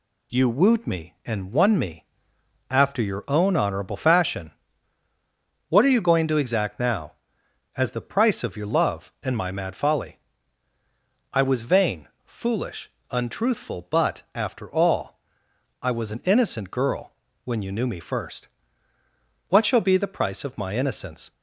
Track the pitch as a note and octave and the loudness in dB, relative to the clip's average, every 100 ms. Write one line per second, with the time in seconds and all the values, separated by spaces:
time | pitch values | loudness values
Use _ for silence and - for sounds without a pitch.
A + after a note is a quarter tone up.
0 | _ _ _ B2 C3 A#2+ G3+ A#3 E3 F#2 | _ _ _ 2 2 4 4 4 0 -6
1 | E2 _ - G#2+ F#2 A#2+ G3+ G3 F#2+ E2 | -8 _ -6 -4 -2 2 4 2 0 -6
2 | _ _ _ _ _ _ _ C3 C#3 - | _ _ _ _ _ _ _ 2 2 2
3 | G#2 G2 - D3 F#3+ E3+ G#2 G2 G2 G2+ | -2 -2 0 0 2 0 0 -2 -6 0
4 | D#3+ F3 E3 - D#2+ _ _ _ _ _ | 2 2 0 -6 -10 _ _ _ _ _
5 | _ _ _ _ _ _ _ F3 C4+ B3+ | _ _ _ _ _ _ _ 4 4 4
6 | E3+ E3 D#3+ D3+ B2+ A2+ G#2 - B2 G2 | 4 2 2 0 0 -2 -2 -2 -2 -2
7 | D2+ _ _ _ _ _ _ - B2+ A2+ | -6 _ _ _ _ _ _ -4 -2 -2
8 | - - A3+ - A2+ G#2 G#2 C#3+ D3+ E2 | -4 2 2 2 -4 -6 -2 0 0 -2
9 | - _ C#3 A#2+ F#2 G2 F#2+ - D3 D3+ | -12 _ -4 -2 -2 -4 -8 -2 -2 0
10 | E2 - _ _ _ _ _ _ _ _ | -4 -14 _ _ _ _ _ _ _ _
11 | _ _ _ C3+ C3+ B2+ A#2 F#3 E3+ E2+ | _ _ _ 0 0 0 2 2 2 -4
12 | C#2+ _ _ - A#3 G#3+ F2+ - - _ | -12 _ _ -6 -2 -2 -4 -10 -16 _
13 | _ B2 A#2+ - B3 A#3+ - F#2 - D#3+ | _ -4 -4 -2 -2 -2 -6 -8 -2 0
14 | B2+ - _ A#2+ G#2 - G#2 D#3 E3+ G2+ | 0 -4 _ -6 -6 -8 -6 0 2 2
15 | - _ _ _ _ _ _ _ B2+ A#2 | -4 _ _ _ _ _ _ _ -4 -2
16 | A2 A2+ - A3+ A#3+ - F#2+ - C3+ E2+ | -4 -2 2 2 2 -2 -6 -2 -2 -2
17 | - _ _ _ - A#2 G2 G2+ B2 F2+ | -8 _ _ _ -4 -4 -2 -2 -2 -4
18 | - B2 F#2 - - _ _ _ _ _ | -6 -6 -6 -14 -18 _ _ _ _ _
19 | _ _ _ _ _ G3 - B3 F#3+ F#3 | _ _ _ _ _ 2 4 2 4 2
20 | F#3+ - G2+ F#2+ C3+ - F#2+ G#2+ C#3 - | 0 -2 -4 -2 -8 -6 -4 -2 -2 -4
21 | F2 D#2 - _ | -8 -12 -18 _